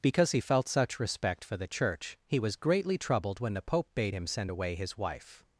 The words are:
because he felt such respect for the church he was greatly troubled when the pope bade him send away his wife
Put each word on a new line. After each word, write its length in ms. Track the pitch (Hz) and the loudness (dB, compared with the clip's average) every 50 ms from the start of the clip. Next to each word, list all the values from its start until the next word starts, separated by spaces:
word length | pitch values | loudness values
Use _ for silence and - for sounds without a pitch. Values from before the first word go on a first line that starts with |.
because 300 | - 139 - - 175 - | 4 4 6 6 4 4
he 100 | - 123 | 4 0
felt 260 | - - 143 131 127 | 2 4 2 2 2
such 320 | - - 143 127 - - - | 2 2 2 2 2 0 -4
respect 460 | 120 101 - - - 95 90 - - | -4 -4 -2 -2 -2 -2 -2 -2 -6
for 120 | - 107 | -8 -6
the 100 | 92 95 | -6 -6
church 500 | 87 - - 139 104 82 - - - - _ _ | -6 -2 0 0 0 0 -2 -8 -14 -14 _ _
he 140 | _ 156 131 | _ -2 0
was 160 | 110 107 101 | 0 0 -2
greatly 420 | _ - 151 180 202 185 185 190 | _ 2 2 2 2 2 -2 -2
troubled 420 | 180 - - 135 107 87 101 98 - | -2 0 0 0 2 2 -2 -4 -2
when 140 | 123 113 101 | -2 -2 -2
the 80 | 95 | -4
pope 260 | - - - 175 165 _ _ | -2 0 0 0 0 _ _
bade 220 | 131 110 101 | 0 0 0
him 160 | 95 95 87 82 | 0 -2 -4 -4
send 240 | - 117 101 92 | -4 -4 -4 -4
away 260 | 92 87 92 87 87 | -2 -2 -2 -2 -2
his 220 | 85 98 90 - | -2 -4 -6 -4
wife 480 | - 101 85 76 - - - - - _ _ _ | -4 -4 -4 -4 -6 -12 -20 -20 -20 _ _ _